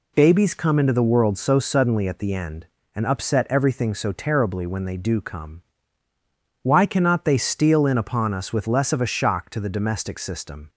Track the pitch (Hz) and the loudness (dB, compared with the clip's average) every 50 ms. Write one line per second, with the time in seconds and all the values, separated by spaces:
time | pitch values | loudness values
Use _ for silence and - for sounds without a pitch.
0 | _ _ _ - 147 160 175 190 208 185 - - - 160 151 147 139 135 123 123 | _ _ _ 6 6 6 6 6 2 0 -2 -2 0 2 2 4 2 2 2 2
1 | 120 113 117 120 113 107 101 - - - 135 139 131 - - 143 131 120 113 107 | 2 4 4 4 4 2 0 -2 0 2 2 2 2 0 0 2 2 2 2 0
2 | 98 92 87 _ 104 98 95 95 87 78 78 78 - _ _ _ _ _ _ 104 | 0 -2 -4 _ -4 -4 -4 -4 -4 -6 -8 -12 -14 _ _ _ _ _ _ -4
3 | 110 120 139 - - - 151 131 117 - 127 143 135 139 127 - 123 110 101 - | -2 -2 -2 -4 -2 0 0 0 0 0 0 0 2 0 0 0 -2 -2 -2 -2
4 | - 107 92 - - 151 156 143 120 95 95 90 87 87 92 95 95 92 92 90 | -4 -6 -6 -4 -4 -2 0 0 0 0 -2 -4 -4 -4 -4 -4 -4 -6 -6 -4
5 | 92 113 113 107 - - - 85 76 76 78 85 _ _ _ _ _ _ _ _ | -2 -2 -2 -2 -2 -6 -12 -10 -12 -12 -16 -18 _ _ _ _ _ _ _ _
6 | _ _ _ _ _ _ _ _ _ _ _ _ _ 127 139 170 202 196 - 190 | _ _ _ _ _ _ _ _ _ _ _ _ _ 2 4 4 4 2 2 2
7 | 175 175 175 170 _ 160 143 120 - - - - 151 156 156 156 143 139 131 120 | 2 2 2 0 _ 0 0 2 0 -4 -2 0 2 4 4 4 4 2 2 0
8 | 107 - 127 120 110 110 101 92 92 - - 110 - 113 117 135 139 - 160 123 | -2 -2 -2 -2 0 0 -2 -4 -6 -4 -4 -4 -2 0 0 0 0 0 -2 -2
9 | 123 110 - - 135 113 95 87 - - - 117 101 101 92 104 104 110 110 101 | -2 -2 -2 -2 0 0 0 -2 -6 -8 -8 -6 -6 -4 -4 -2 -2 -2 -2 -4
10 | - - 92 - - - 87 - - - 73 76 76 76 _ | -6 -10 -10 -10 -8 -8 -8 -10 -10 -12 -14 -14 -14 -18 _